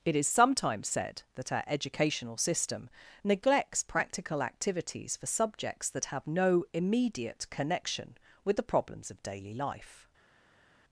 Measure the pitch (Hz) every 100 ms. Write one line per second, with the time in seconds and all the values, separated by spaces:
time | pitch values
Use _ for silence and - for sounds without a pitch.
0 | - 147 143 - 247 269 147 107 - 131
1 | 104 - - - - 123 - 147 - -
2 | 156 - 117 113 - 165 - 107 120 -
3 | - - 202 196 262 277 - - - -
4 | - - - 151 127 _ - 175 - -
5 | - - - - 220 - 117 - - 135
6 | - 139 - 165 185 180 - 165 180 233
7 | 247 127 113 - - - 143 175 - -
8 | - - - - 190 202 - 147 - 107
9 | 104 98 - 98 98 113 139 - - -
10 | - _ _ _ _ _ _ _ _